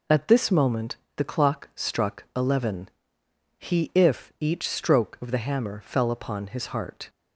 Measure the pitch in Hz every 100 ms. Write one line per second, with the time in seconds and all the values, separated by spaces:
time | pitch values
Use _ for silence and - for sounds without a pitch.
0 | _ 156 - 247 - 170 135 113 113 -
1 | _ - 139 - 143 151 - - - -
2 | 101 - - 127 127 139 120 92 95 _
3 | _ _ _ _ _ _ - 175 160 185
4 | 175 123 - _ 151 170 - - - 135
5 | 107 - 120 120 117 139 107 104 - 139
6 | 120 120 - 104 101 131 - 120 90 _
7 | - _ _